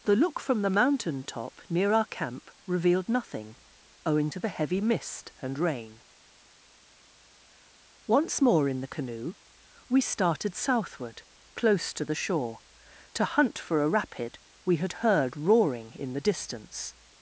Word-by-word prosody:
The 205 - +5
look 305 - +2
from 250 -6 0
the 195 - +2
mountain 205 - +2
top 115 -3 -9
near 190 +5 +2
our 220 0 +4
camp 125 -1 -7 0.2
revealed 180 0 +2
nothing, 115 - -3 0.5
owing 150 -2 +1
to 185 - -7
the 225 - -1
heavy 180 +1 -1
mist 225 +2 -2
and 135 +2 -5
rain. 120 -9 -3 2.0
Once 295 +1 +3
more 160 - +5
in 130 -1 -3
the 135 - -8
canoe, 125 +2 -6 0.6
we 265 +1 +5
started 180 -2 0
southward 180 - -2 0.3
close 210 -6 +3
to 150 - -3
the 155 - -2
shore, 130 - -2 0.5
to - - +1
hunt 290 -6 +3
for 155 -3 0
a 150 - +3
rapid 120 - -2 0.3
we 180 -1 +4
had 180 +5 -4
heard 190 - +3
roaring 145 - +3
in 130 -2 -7
the 140 - -4
distance. 135 - -3
170 Hz, 145 wpm, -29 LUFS, 135-215 Hz, 2.0 s, The